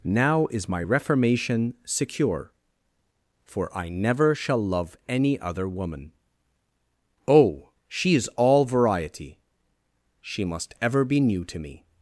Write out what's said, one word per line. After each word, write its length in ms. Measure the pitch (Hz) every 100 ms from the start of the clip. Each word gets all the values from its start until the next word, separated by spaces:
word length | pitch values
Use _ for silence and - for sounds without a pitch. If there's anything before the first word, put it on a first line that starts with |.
Now 440 | 85 107 135 160 156
is 200 | 110 95
my 140 | 90
reformation 920 | 85 135 - 139 120 120 - 117 117 -
secure; 680 | - - 139 - 139 78 69 _ _ _ _ _ _ _ _ _
for 320 | _ 104 87 95
I 140 | 85
never 440 | 90 107 123 156
shall 300 | 151 - 127
love 320 | 101 90 87 - -
any 300 | 123 139 139
other 280 | 87 85 95
woman! 440 | 92 92 73 76 _ _ _ _ _ _ _ _ _ _ _ -
Oh! 420 | 151 117 71 - _ _
she 260 | - 185
is 160 | 151 104 -
all 260 | 123 139
variety! 760 | 131 123 117 92 78 - 98 - _ _ _ _ _ _ _ _
She 240 | - -
must 300 | 92 82 - -
ever 240 | 120 135
be 160 | 135 143
new 240 | 131 95 85
to 120 | 87
me! 300 | 73 65 _ _